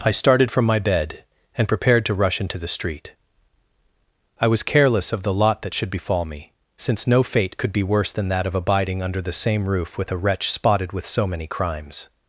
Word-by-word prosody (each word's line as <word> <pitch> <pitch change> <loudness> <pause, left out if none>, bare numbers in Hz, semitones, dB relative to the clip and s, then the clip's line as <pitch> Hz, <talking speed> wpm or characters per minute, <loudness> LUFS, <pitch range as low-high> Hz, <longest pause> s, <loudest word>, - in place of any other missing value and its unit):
I 110 - +3
started 130 +3 +5
from 125 - +1
my 110 -1 +2
bed, 95 -7 -2 0.3
and 115 - +1
prepared 115 +2 +2
to 105 - 0
rush 95 0 0
into 95 -1 -5
the 85 -1 -9
street. 80 -3 -2 1.3
I 115 - +2
was 115 -1 +3
careless 125 -10 +3
of 105 -5 -4
the 100 -1 -1
lot 105 +2 +1
that - - -8
should - - -1
befall 90 -1 -4
me, 75 -2 -15 0.2
since 110 -1 +2
no 125 +1 +4
fate 110 -7 -2
could - - -3
be 100 +1 -1
worse 105 0 0
than 105 -3 -4
that 95 0 -2
of 95 0 -4
abiding 95 0 -1
under 95 +1 -5
the 90 -1 -7
same 105 +3 +3
roof 90 -4 -4
with 95 -1 -5
a 95 - -3
wretch 95 +1 +1
spotted 95 -3 +1
with 95 -2 -7
so 120 -4 +3
many 85 -3 -7
crimes. 75 -4 -6
95 Hz, 215 wpm, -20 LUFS, 90-110 Hz, 1.3 s, started